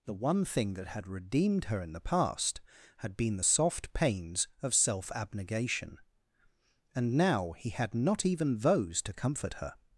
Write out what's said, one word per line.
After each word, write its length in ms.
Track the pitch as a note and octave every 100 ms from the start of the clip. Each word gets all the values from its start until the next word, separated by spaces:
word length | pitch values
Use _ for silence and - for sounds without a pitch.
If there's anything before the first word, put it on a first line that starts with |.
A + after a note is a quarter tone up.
The 80 | -
one 320 | G2 B2+ G3
thing 280 | F#3+ - G2+
that 120 | F#2+ F#2+
had 200 | G#2+ F#2
redeemed 580 | F#2 F#2 C#3 G3+ G3
her 160 | - G#2
in 120 | E2+
the 60 | D#2+
past 600 | - F3+ A2+ - - - - - - -
had 180 | -
been 220 | G2 A2+ G2
the 60 |
soft 520 | - - E3 - -
pains 540 | - D#3 G2 E2 F2 - _
of 100 | C3+
self 380 | - - F#2+ -
abnegation, 880 | A2+ G#2 G#2+ F#2 A2+ A#2+ - - - - _ _ _ _ _ _ _ _
and 220 | C3 A#2+ C3
now 360 | F#3 A2+ F2
he 180 | - A#2+
had 240 | - A#2
not 300 | A2+ C#3 G#3+
even 340 | F#3 E3+ D3+ A2+
those 420 | A#2+ F#3 F2 E2+
to 100 | -
comfort 420 | - B2+ D3 -
her. 200 | - - - _